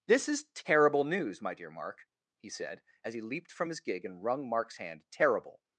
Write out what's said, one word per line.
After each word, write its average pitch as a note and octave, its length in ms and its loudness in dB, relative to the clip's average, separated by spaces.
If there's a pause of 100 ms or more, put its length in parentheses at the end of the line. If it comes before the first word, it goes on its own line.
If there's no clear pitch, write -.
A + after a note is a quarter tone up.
"This C4 200 4
is D4 280 -4
terrible D3 480 4
news, D3 400 -2
my F#2 100 -4
dear E2+ 160 -12
Mark," D#2+ 380 -12 (280)
he - 140 -18
said, E2+ 320 -10 (220)
as A2+ 100 -8
he A#2 80 -6
leaped C3+ 300 -10
from E3+ 180 -4
his D#3+ 140 -8
gig A2 240 -4
and F2+ 180 -10
wrung B2+ 240 -2
Mark's A2+ 300 -4
hand E2 340 -14
"terrible. B2 500 2 (160)